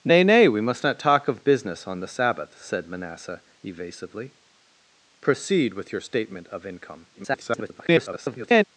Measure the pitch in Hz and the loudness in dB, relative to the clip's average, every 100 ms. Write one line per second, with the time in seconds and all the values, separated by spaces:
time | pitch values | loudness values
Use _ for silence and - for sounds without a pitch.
0 | - 170 185 226 202 107 117 123 147 127 | 4 4 6 6 6 4 -2 -2 -4 0
1 | 151 143 - 127 - 131 104 85 - 92 | 2 2 0 -2 0 0 0 -12 -10 -10
2 | 90 - 123 80 73 _ - 98 82 90 | -8 -2 -2 -2 -8 _ -8 -8 -8 -12
3 | 87 85 - 87 _ _ 101 85 90 - | -12 -14 -14 -16 _ _ -16 -12 -14 -14
4 | 90 107 131 _ _ _ _ _ _ _ | -14 -14 -14 _ _ _ _ _ _ _
5 | _ _ - 131 - 190 120 95 - 98 | _ _ 0 0 0 0 0 -4 -8 -10
6 | - 127 107 92 87 95 95 90 - 82 | -4 -4 -4 -10 -14 -12 -12 -16 -18 -20
7 | 82 - 98 135 - 113 110 - - 165 | _ -18 -8 -8 -6 -6 -6 -8 2 2
8 | - 87 - 117 110 233 208 | 2 -8 -10 -10 2 2 4